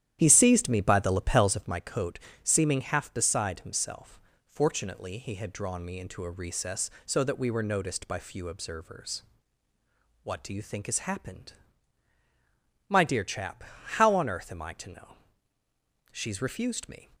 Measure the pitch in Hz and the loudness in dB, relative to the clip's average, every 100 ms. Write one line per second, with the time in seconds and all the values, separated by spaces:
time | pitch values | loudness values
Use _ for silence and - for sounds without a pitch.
0 | _ _ 160 - 247 247 - 113 98 101 | _ _ 8 10 10 6 4 2 4 4
1 | 98 95 - 123 101 101 - 87 - - | 4 2 4 6 6 2 -4 -8 -6 -4
2 | 87 - - - - - 156 135 - 151 | -4 -8 -20 -8 0 2 4 0 0 -2
3 | - - - 127 101 87 - - - - | -2 -2 0 2 -2 -4 -6 -4 -4 -8
4 | - - _ _ _ - 151 - 95 - | -16 -20 _ _ _ 0 2 2 -8 -8
5 | 92 104 123 95 104 - 98 90 87 92 | -10 -8 -8 -8 -8 -6 -6 -6 -8 -8
6 | 92 - 87 85 87 - 90 98 - - | -10 -8 -8 -6 -6 -6 -6 -4 -6 -8
7 | - 156 135 131 127 113 107 104 95 - | -2 0 0 0 0 0 0 -2 -2 -8
8 | - 90 - 98 87 82 - 82 - - | -8 -8 -8 -8 -8 -8 -10 -10 -12 -16
9 | - - - _ _ _ _ _ _ _ | -10 -10 -12 _ _ _ _ _ _ _
10 | _ _ - 90 - 98 - 104 101 - | _ _ -10 -8 -8 -10 -6 -8 -4 -4
11 | - 196 - 92 - - _ _ _ _ | -4 -6 -8 -16 -18 -20 _ _ _ _
12 | _ _ _ _ _ _ _ _ _ 196 | _ _ _ _ _ _ _ _ _ 4
13 | 165 123 95 - 92 - - - - - | 6 2 -2 -6 -8 -10 -20 -18 -10 4
14 | 220 196 131 87 - 87 80 82 95 85 | 6 6 0 -4 -8 -12 -12 -12 -14 -16
15 | - - _ _ _ _ _ _ _ _ | -20 -20 _ _ _ _ _ _ _ _
16 | _ - 113 98 131 - 240 226 - - | _ -8 -6 -4 -4 -2 -4 -4 -10 -18
17 | - _ | -20 _